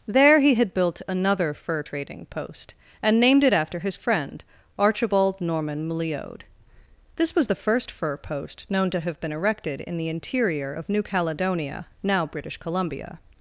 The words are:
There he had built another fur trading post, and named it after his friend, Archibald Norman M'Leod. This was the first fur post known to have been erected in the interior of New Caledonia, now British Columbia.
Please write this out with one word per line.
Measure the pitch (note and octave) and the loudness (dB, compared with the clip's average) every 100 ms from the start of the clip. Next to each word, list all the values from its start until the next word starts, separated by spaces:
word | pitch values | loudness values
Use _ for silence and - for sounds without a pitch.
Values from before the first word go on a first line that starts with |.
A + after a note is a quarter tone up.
| - | 2
There | A3+ C#4+ D4+ | 6 8 8
he | C#4 | 6
had | A3+ A3 | 4 2
built | F#3+ F3+ - - | 2 0 -2 -4
another | F#3 F#3+ F#3+ D#3+ | 0 0 0 0
fur | D3+ - D#3 | -4 -6 -6
trading | D3 C#3+ C#3 E3 E3+ | -4 -8 -8 -12 -10
post, | - D3 - - - _ _ | -10 -8 -8 -10 -12 _ _
and | G#3+ A3+ | 2 4
named | B3 C#4 | 6 6
it | C4+ | 6
after | F#3 D#3 E3+ | 4 0 -4
his | F#3+ - | -4 -2
friend, | - F#3+ C3+ - - - _ - | 0 0 -2 -10 -18 -20 _ 2
Archibald | G#3 A3 G#3+ G3 F#3+ F#3+ | 2 2 2 4 2 0
Norman | E3+ E3 D3+ D3 D#3+ | -2 0 -2 -4 -4
M'Leod. | E3 E3 D3 G1+ G1+ - - - - - - _ - | -2 -2 -4 -8 -14 -18 -20 -20 -20 -20 -20 _ -2
This | E4 | 0
was | F4 C4+ | 2 0
the | |
first | G3 - A#3+ - | 0 2 0 -2
fur | - D#3 C#3+ | -4 -4 -4
post | - C#3+ C#3+ - - | -6 -6 -6 -12 -4
known | F#3+ F#3 | 0 2
to | F3 | 0
have | E3 D#3 | -4 -6
been | D#3+ | -6
erected | D3+ G3 G#3+ D#3 C3+ | -2 -2 -2 -6 -6
in | - E3+ | -6 -4
the | D#3+ | -4
interior | E3 - B3+ A3 D3+ C#3 | -4 -2 0 0 0 -4
of | D3+ E3 | -6 -2
New | G#3 | -2
Caledonia, | G#3 F#3+ E3 D#3 F#3 F3 C#3+ A2+ - - | 0 0 0 0 0 0 -4 -8 -12 -6
now | G3 G3 D#3 | 0 0 0
British | D3+ D3 - | -6 -10 -10
Columbia. | E3 F3+ F3+ - G#1+ - _ - | -4 -2 -2 -6 -10 -14 _ -20